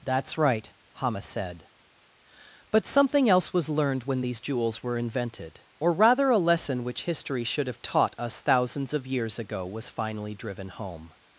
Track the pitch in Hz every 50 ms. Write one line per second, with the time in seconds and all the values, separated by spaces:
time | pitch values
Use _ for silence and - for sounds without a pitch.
0 | - 131 131 131 131 - - 156 156 139 120 110 - - _ _ _ _ _ -
1 | 139 123 110 98 - - - 113 98 90 87 87 - _ _ _ _ _ _ _
2 | _ _ _ _ _ _ - - - - - - _ _ - 214 - - - 277
3 | 277 - - 285 269 233 185 185 - - - 180 147 147 151 147 147 139 135 131
4 | 120 131 135 131 123 123 123 117 - - 139 120 117 113 113 - - 123 120 120
5 | 120 117 113 127 120 120 - - 87 82 - - _ _ _ _ 151 175 165 165
6 | 214 233 247 233 277 269 247 202 170 170 170 165 - - 131 123 120 123 120 -
7 | - - 165 - - - 139 123 120 - - - 135 127 117 _ - - - 160
8 | 123 104 - - 120 120 - - - - 135 127 123 123 - 143 139 131 - 143
9 | 127 131 131 123 117 110 - - 110 - 110 95 90 92 101 113 110 - - -
10 | 110 110 110 107 104 107 107 101 - 110 95 98 95 95 - - 107 95 87 80
11 | 80 82 _ _ _ _ _